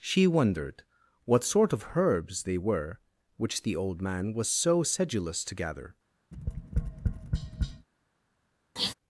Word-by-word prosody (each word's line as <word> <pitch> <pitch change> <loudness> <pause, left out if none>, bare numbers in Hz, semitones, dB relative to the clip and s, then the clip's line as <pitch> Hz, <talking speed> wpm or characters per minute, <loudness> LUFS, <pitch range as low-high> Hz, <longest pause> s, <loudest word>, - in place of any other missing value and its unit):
She 190 0 +5
wondered 105 - +2 0.4
what 120 0 +5
sort 215 -2 +5
of 145 - -3
herbs 95 - +2
they 95 -1 -2
were 105 +6 -2 0.4
which - - -2
the - - -1
old 95 -2 -3
man 95 +2 -3
was 115 -1 -1
so 170 -1 +5
sedulous 115 - 0
to - - -7
gather. - - -7
110 Hz, 110 wpm, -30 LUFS, -, 0.4 s, She